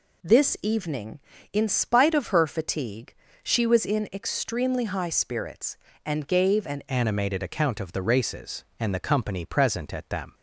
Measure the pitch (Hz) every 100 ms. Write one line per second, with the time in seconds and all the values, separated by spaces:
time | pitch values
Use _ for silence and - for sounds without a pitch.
0 | _ _ 165 240 285 - 208 220 170 139
1 | 104 - _ - - 208 214 - - 240
2 | 302 302 233 175 156 - - 165 120 104
3 | 117 _ _ _ - - 233 233 - 214
4 | 214 196 - - - 233 254 254 226 190
5 | 175 - - 120 85 - - - _ -
6 | - 151 143 185 185 214 175 143 - 127
7 | 113 101 101 92 90 - 151 110 90 98
8 | 95 127 - - 60 - _ _ 107 95
9 | - 143 107 92 82 - 135 - 76 80
10 | - 85 67 _